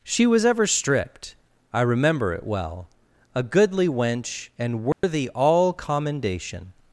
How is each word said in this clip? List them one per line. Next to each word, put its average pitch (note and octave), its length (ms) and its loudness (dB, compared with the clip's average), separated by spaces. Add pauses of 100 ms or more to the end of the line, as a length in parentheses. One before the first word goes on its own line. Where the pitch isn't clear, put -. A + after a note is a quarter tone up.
"She - 220 2
was A3+ 200 4
ever A#3 200 4
stripped - 680 -2 (380)
I A2+ 80 2
remember B2 520 2
it E2+ 120 -8
well F2+ 440 -6 (480)
a - 80 0
goodly F#3 440 2
wench A#2+ 680 -2
and A#2+ 260 -4
worthy D3+ 460 -2
all E3+ 440 2
commendation. A#2+ 1000 -6 (200)